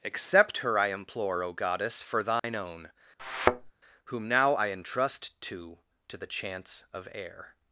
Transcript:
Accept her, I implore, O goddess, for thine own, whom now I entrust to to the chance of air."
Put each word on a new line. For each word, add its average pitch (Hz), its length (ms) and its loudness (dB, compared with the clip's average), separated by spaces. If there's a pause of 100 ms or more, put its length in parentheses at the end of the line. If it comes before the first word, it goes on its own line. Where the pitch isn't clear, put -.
Accept - 560 4
her, 113 200 2
I 101 80 4
implore, 98 560 -2
O 90 100 -4
goddess, 95 480 -2
for 110 220 0
thine 117 320 0
own, 85 360 -8 (1120)
whom 113 240 -6
now 135 240 6
I 104 160 2
entrust 101 760 -4
to 85 360 -10 (320)
to - 80 -12
the 87 100 -10
chance - 640 -8
of 95 220 -10
air." 90 420 -12 (160)